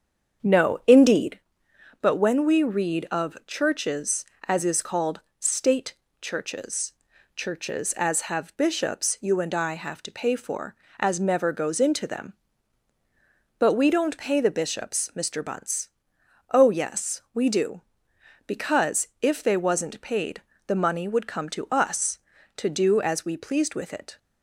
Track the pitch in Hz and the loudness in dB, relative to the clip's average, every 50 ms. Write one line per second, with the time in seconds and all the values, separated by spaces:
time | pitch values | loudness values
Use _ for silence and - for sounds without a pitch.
0 | _ _ _ _ _ _ _ _ - 202 190 180 165 - - - _ - 247 269 | _ _ _ _ _ _ _ _ 2 4 4 6 4 2 -2 0 _ 10 10 10
1 | 269 240 220 151 - - - _ _ _ _ _ _ _ _ _ - - _ _ | 10 10 6 4 2 -2 -8 _ _ _ _ _ _ _ _ _ -20 -20 _ _
2 | - 196 156 180 202 214 240 277 302 302 320 320 302 247 190 202 190 175 165 165 | 0 0 2 4 2 2 4 2 2 4 2 2 2 0 0 -2 -2 -2 -2 -4
3 | - - - 170 170 156 - - _ - - - 294 302 294 - - 175 143 147 | -4 -4 -6 -6 -6 -6 -8 -16 _ -16 -6 -2 0 0 0 -2 -4 -4 -4 -4
4 | 147 - - - - _ _ _ - - 185 180 170 175 165 - - - 180 175 | -4 -4 -6 -6 -6 _ _ _ -4 -2 -2 0 0 0 -2 -2 -4 -2 -2 -2
5 | 165 160 156 - _ _ _ _ - - - - - 262 262 254 - - - _ | -2 -2 -4 -6 _ _ _ _ -4 -4 -4 0 2 2 2 2 -2 -12 -16 _
6 | _ _ _ _ - - - 160 - - - - - - - - - - _ _ | _ _ _ _ -12 -8 -8 -8 -8 -8 -10 -10 -10 -8 -8 -8 -8 -8 _ _
7 | _ _ _ _ _ _ _ - - 190 170 - - - - - - - - - | _ _ _ _ _ _ _ -10 -8 -8 -8 -8 -8 -8 -6 -6 -4 -6 -2 0
8 | 175 165 165 - - - 170 165 165 - _ - 285 330 320 - - - - _ | 0 0 0 -2 -4 -4 -6 -6 -6 -8 _ -2 0 0 0 -2 -4 -4 -4 _
9 | - - - - - 196 196 185 170 170 175 170 165 160 160 165 - 156 - - | -4 -4 -4 -4 0 0 0 0 0 -2 -2 -2 -2 -4 -6 -8 -10 -12 -12 -12
10 | - - _ - - 240 254 240 - - - - - - _ _ _ _ - - | -16 -16 _ -2 0 0 0 0 -4 -8 -6 -6 -8 -12 _ _ _ _ -4 0
11 | 196 196 180 175 190 190 185 180 175 170 160 - 156 156 160 - 262 294 302 - | 0 0 0 0 0 0 2 2 0 -2 -2 -2 -4 -2 0 2 2 2 2 -2
12 | 202 - - - - 196 - _ _ _ _ _ _ _ _ _ _ _ _ _ | -4 -6 -8 -10 -12 -14 -20 _ _ _ _ _ _ _ _ _ _ _ _ _
13 | _ _ _ _ _ _ _ _ _ _ _ _ 233 220 170 226 277 294 320 339 | _ _ _ _ _ _ _ _ _ _ _ _ 2 2 4 4 2 2 2 2
14 | 330 320 285 - - 262 285 285 247 202 - 170 160 - - - - - - - | 0 -2 -4 -6 -4 -2 0 2 2 0 0 0 -4 -4 -6 -8 -8 -6 -6 -6
15 | - - _ 180 170 - - 156 151 147 139 - - - - - - _ _ _ | -6 -6 _ -8 -8 -6 -6 -8 -8 -8 -12 -12 -8 -8 -8 -8 -8 _ _ _
16 | _ _ _ _ _ _ _ _ _ _ - 262 269 247 170 165 151 - - - | _ _ _ _ _ _ _ _ _ _ 6 6 6 6 6 0 -4 -4 -6 -8
17 | - - - - _ _ _ 226 254 262 214 190 143 - - 180 _ _ _ _ | -8 -8 -8 -10 _ _ _ 0 0 2 2 0 0 -2 -6 -14 _ _ _ _
18 | _ _ _ _ _ - - _ _ - 202 - - - 302 269 170 151 - - | _ _ _ _ _ -20 -20 _ _ -10 -8 -8 -2 0 2 2 2 0 -2 -4
19 | - _ _ _ - 269 311 - - 226 202 185 175 180 175 175 175 - - - | -6 _ _ _ 0 0 0 2 0 0 0 2 2 0 0 0 -2 -8 -12 -16
20 | - - 240 214 165 - - - _ _ _ _ _ - 202 190 180 170 170 170 | -10 -6 -4 -4 -4 -6 -10 -12 _ _ _ _ _ -2 -2 0 2 0 0 -2
21 | 175 196 214 233 226 - - 180 151 151 - 165 - _ 254 269 - - - - | -6 -2 -2 -2 -2 -2 -8 -8 -8 -8 -8 -10 -6 _ 0 0 0 0 -2 -4
22 | - - - _ _ _ _ _ _ _ _ - - 185 151 190 190 190 202 214 | -4 -6 -6 _ _ _ _ _ _ _ _ -6 -6 -4 0 2 2 4 2 2
23 | - 165 160 165 - 170 165 160 - - 269 294 302 294 - - 175 - - - | 0 -2 -4 -4 -6 -8 -8 -8 -8 -4 -2 -2 -2 -2 -4 -8 -8 -8 -12 -14
24 | - - - _ _ _ _ _ | -14 -18 -20 _ _ _ _ _